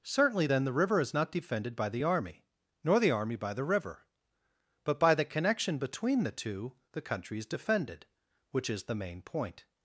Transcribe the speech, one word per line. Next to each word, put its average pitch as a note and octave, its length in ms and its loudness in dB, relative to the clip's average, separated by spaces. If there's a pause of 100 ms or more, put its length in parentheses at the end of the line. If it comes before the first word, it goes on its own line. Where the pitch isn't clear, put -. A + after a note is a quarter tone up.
Certainly A3+ 440 2
then C3+ 200 4
the C3 100 0
river F#3 260 4
is C#3 140 0
not D3+ 180 0
defended A#2+ 440 -4
by G#2+ 140 0
the A#2+ 140 -2
army, D3+ 420 -2 (380)
nor F3 160 4
the A3+ 120 4
army A2 260 0
by G#2 160 -4
the A#2+ 120 -4
river, D#3+ 420 -2 (800)
but D3 140 0
by E3 160 6
the D3 100 2
connection E3 540 0
between A3+ 460 -2
the G#2+ 80 -2
two G#2+ 420 -6 (180)
the D#3 100 -6
country G#2 360 -6
is A2 80 -8
defended, - 600 -4 (440)
which C3 200 -2
is G#2 140 -4
the A#2 100 -4
main F#2 260 -6
point. A2 460 -8 (180)